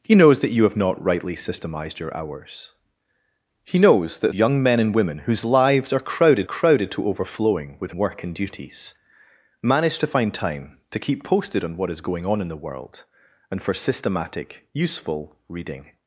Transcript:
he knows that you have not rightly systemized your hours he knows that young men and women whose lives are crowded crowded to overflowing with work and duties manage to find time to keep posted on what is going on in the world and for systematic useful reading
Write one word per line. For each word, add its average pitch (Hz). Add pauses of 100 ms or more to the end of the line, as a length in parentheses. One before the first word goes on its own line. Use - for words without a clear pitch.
he 220
knows 156
that 113
you 113
have 104
not 95
rightly 87
systemized 80
your 80
hours 76 (880)
he -
knows 117
that -
young 117
men 120
and 110
women 90
whose 113
lives 131
are 135
crowded 131
crowded 123
to -
overflowing 92
with 87
work 92
and 87
duties - (680)
manage 147
to 147
find 113
time 71 (120)
to -
keep 139
posted 180
on 82
what 90
is 80
going 87
on 104
in 90
the 80
world 71 (480)
and 95
for 98
systematic -
useful 78 (120)
reading 78 (140)